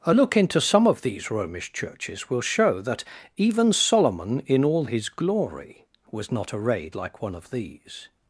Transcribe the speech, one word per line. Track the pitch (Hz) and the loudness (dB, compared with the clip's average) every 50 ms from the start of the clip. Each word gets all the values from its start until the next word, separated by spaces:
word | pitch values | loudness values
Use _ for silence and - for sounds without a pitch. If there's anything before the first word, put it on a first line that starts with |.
| - | 2
A | 165 170 | 4 4
look | 247 277 - - | 4 4 4 4
into | 214 190 - - 160 | 4 4 4 2 0
some | - - - 208 233 | 2 4 4 6 6
of | 220 143 - | 4 2 2
these | - 127 98 - - - | -2 -6 -6 -6 -8 -6
Romish | 110 107 95 82 85 87 - - - | -4 -4 -4 -4 -6 -10 -12 -10 -10
churches | - - - - _ - - - - - _ | -10 -10 -10 -10 _ -12 -12 -10 -12 -8 _
will | 127 123 | -4 -4
show | 117 - - - 220 190 101 95 | -4 -2 0 2 2 2 2 -2
that | 101 127 113 - - - - - - - _ | -4 -6 -6 -6 -8 -16 -18 -20 -20 -16 _
even | - 196 233 214 226 233 226 | 0 0 2 2 4 4 4
Solomon | 196 - - - 226 220 180 120 95 82 85 101 123 135 | 4 2 2 4 4 4 4 4 2 -2 -6 -4 -4 -4
in | - - 135 131 139 | 0 2 2 4 4
all | 147 160 170 151 | 2 2 0 -2
his | - 120 113 107 - | -2 -4 -4 -4 -6
glory | _ - 160 180 208 214 165 98 78 71 - - - _ _ _ _ _ _ _ | _ -4 -2 -2 0 -2 -2 -4 -6 -12 -14 -16 -20 _ _ _ _ _ _ _
was | - 107 104 - | -10 -10 -6 -4
not | 127 107 101 - - | -4 -4 -4 -6 -6
arrayed | 104 107 123 117 92 76 80 - | -4 -2 -2 -2 -2 -4 -10 -10
like | 101 92 87 - - | -10 -10 -10 -10 -10
one | - 101 90 | -10 -8 -8
of | 85 - - | -10 -12 -8
these. | 131 123 104 73 - - _ - - - - - _ _ _ | -8 -8 -8 -8 -14 -20 _ -20 -20 -20 -20 -20 _ _ _